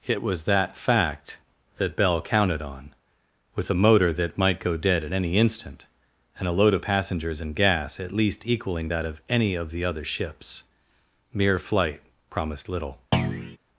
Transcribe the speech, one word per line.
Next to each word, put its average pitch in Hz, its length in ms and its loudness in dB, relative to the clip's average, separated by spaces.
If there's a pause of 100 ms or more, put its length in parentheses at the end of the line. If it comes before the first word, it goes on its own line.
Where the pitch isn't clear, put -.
It 107 180 -2
was 92 200 -2
that 98 320 2
fact 90 640 0 (400)
that 90 180 -2
Bell 90 260 2
counted 95 400 2
on. 69 340 -12 (600)
With - 140 -4
a 98 60 0
motor 98 380 6
that 85 240 -2
might 95 220 2
go 85 160 -2
dead 85 280 2
at 78 100 -6
any 92 240 0
instant - 480 -2 (540)
and 92 80 -4
a 87 40 0
load 98 220 4
of 87 100 -2
passengers 85 600 -2
and 78 140 -6
gas 85 440 2
at 92 140 -8
least 107 340 0
equaling 90 440 -2
that 82 180 -2
of 78 200 -8
any 113 280 0
of 85 160 -6
the 85 120 -4
other 78 220 -4
ships, - 600 -8 (680)
mere 98 240 2
flight 85 440 0 (280)
promised 78 400 -6
little. 78 300 -6 (800)